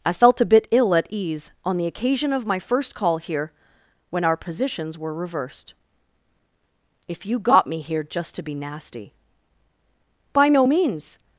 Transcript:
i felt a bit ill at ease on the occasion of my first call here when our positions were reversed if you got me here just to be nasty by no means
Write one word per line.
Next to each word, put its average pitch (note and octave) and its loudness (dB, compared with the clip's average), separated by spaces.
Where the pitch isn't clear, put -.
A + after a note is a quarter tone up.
i F3 0
felt B3 6
a A#3 6
bit G#3+ 4
ill A3 4
at E3 2
ease E3 -4
on F3+ -2
the E3+ 0
occasion C4 -2
of B3 -4
my G3 -2
first B3+ -4
call E3+ 0
here D#3 -4
when F3 -4
our E3 2
positions E3 -6
were D#3 -8
reversed E3 -8
if E3+ -12
you A3+ -4
got F#3 4
me D#3+ -6
here D#3 -4
just D#3+ -8
to F3 -8
be D3 -8
nasty C#3+ -10
by C#4+ 6
no C#4 6
means C4+ 0